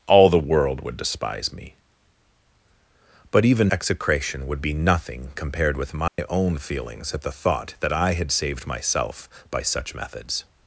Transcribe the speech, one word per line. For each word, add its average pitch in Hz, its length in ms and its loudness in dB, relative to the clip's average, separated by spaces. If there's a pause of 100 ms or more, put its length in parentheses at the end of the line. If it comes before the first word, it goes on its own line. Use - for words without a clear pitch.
All 98 220 10
the 85 100 6
world 69 420 2
would 62 160 -8
despise - 560 -6
me. - 220 -16 (1500)
But 107 160 6
even 113 260 4
execration 73 800 -2
would 71 140 -4
be 76 120 -2
nothing 76 640 0
compared 73 420 -2
with 67 160 -6
my 78 340 -4
own 90 300 0
feelings 60 560 -8
at 71 80 -8
the 67 100 -6
thought 67 500 -2
that 76 100 -2
I 87 220 0
had 82 180 -2
saved 69 340 -4
myself 60 600 -4 (220)
by 62 120 -4
such - 340 -6
methods." - 500 -8 (200)